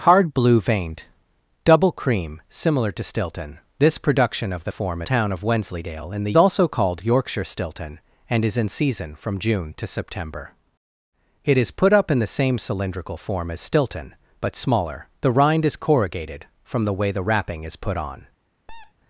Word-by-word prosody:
Hard; 175 -3 +6
blue 120 -3 +5
veined; 90 -8 -2 0.6
double 165 +3 +7
cream; 85 - -3
similar 130 -10 0
to - - -7
Stilton. 75 +2 -5 0.2
This 155 +2 +4
production 125 -7 +1
of 90 -2 -7
the - - -5
form 85 -2 -5
town 110 +1 0
of 95 - -6
Wensleydale 90 -7 -4
in 105 0 -5
the 105 0 -2
Also 180 +1 +6
called 90 - -2
Yorkshire 125 +3 0
Stilton 75 +2 -7 0.3
and 115 -2 +1
is 110 +2 0
in 110 -3 0
season 100 - -2
from 100 +4 -6
June 95 -7 -2
to - - -6
September. 80 -2 -6 0.9
It 140 -3 +4
is 120 -8 +3
put 195 +2 +3
up 200 -5 +5
in 135 - +3
the 110 -3 -1
same 130 -3 +1
cylindrical 95 -3 -4
form 85 -3 -6
as 85 - -6
Stilton, - - -1 0.3
but - - -3
smaller. - - 0
The 135 - +3
rind 150 +5 +4
is 150 - +2
corrugated 105 - -1 0.2
from 120 - -3
the 100 -2 -2
way 100 -1 0
the 95 - -4
wrapping 95 -6 -1
is 80 - -5
put - - -5
on. - - -8
105 Hz, 175 wpm, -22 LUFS, 90-135 Hz, 0.9 s, double